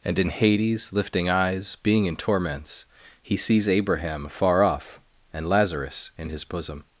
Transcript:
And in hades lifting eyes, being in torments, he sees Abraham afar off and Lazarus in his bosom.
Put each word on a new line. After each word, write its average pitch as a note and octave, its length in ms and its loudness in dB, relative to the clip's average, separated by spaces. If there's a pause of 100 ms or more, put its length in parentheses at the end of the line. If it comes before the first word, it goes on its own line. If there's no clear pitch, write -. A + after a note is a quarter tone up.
And F2 140 -2
in F2+ 120 0
hades G#2+ 640 0
lifting F#2+ 380 0
eyes, F#2 540 0
being G#2+ 220 4
in E2+ 100 -2
torments, D#2+ 720 -4 (360)
he - 160 -2
sees G#2+ 320 2
Abraham F2 560 0
afar F#2 380 4
off D#2+ 360 0 (340)
and D#2+ 140 -4
Lazarus F2 720 0
in D#2+ 120 -8
his D2+ 140 -6
bosom. D#2 420 -8 (160)